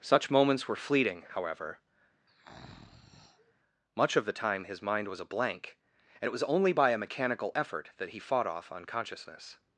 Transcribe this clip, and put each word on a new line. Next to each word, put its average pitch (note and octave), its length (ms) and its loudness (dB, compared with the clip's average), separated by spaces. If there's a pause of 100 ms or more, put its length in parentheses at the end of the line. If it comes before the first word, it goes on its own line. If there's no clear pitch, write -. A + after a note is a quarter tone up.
Such - 280 4
moments C#3 360 6
were A2 80 -2
fleeting, G#2+ 500 2 (100)
however; D#2+ 420 -4 (2250)
much C3 180 4
of C3 100 4
the G2+ 80 -2
time G2 340 -2
his G2 140 -8
mind G#2 280 -2
was F#2+ 100 -8
a F2+ 60 -8
blank, G2+ 540 -4 (420)
and F#2+ 80 -2
it F#2 60 -2
was B2 100 -2
only F3+ 320 2
by C#3+ 180 6
a A2+ 80 2
mechanical A2+ 560 -2
effort F#2+ 440 -4
that F#2 120 -6
he G#2 100 -12
fought B2 260 0
off E2+ 260 -6
unconsciousness. F2+ 880 -10 (200)